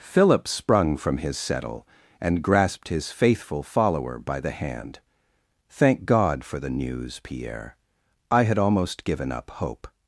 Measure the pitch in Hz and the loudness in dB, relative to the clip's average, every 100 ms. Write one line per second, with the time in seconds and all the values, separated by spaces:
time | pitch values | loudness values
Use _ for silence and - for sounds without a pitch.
0 | - 185 196 120 - - - 107 82 71 | 2 4 6 4 2 -6 2 4 4 0
1 | 80 69 76 67 - 65 60 58 _ _ | -2 -2 -4 -6 -6 -6 -6 -12 _ _
2 | _ _ 87 87 78 98 95 - - 82 | _ _ -2 -2 2 2 2 -2 -6 -6
3 | - - 120 113 - 73 73 117 110 80 | -6 2 2 2 -4 -8 -2 0 2 0
4 | 62 62 58 69 67 - 73 60 - - | -4 -8 -6 -6 -6 -6 -8 -8 -12 -18
5 | _ _ _ _ _ _ _ - 139 127 | _ _ _ _ _ _ _ 2 2 2
6 | - 113 95 69 - 73 69 64 64 62 | 2 4 4 0 -6 -8 -6 -4 -4 -6
7 | 62 - - 65 60 55 55 _ _ _ | -10 -12 -12 -10 -10 -12 -14 _ _ _
8 | _ _ _ 120 113 104 101 101 87 - | _ _ _ 2 4 2 2 2 0 -4
9 | - 78 65 60 - - 76 57 - _ | -4 -4 -4 -6 -10 -8 -8 -8 -18 _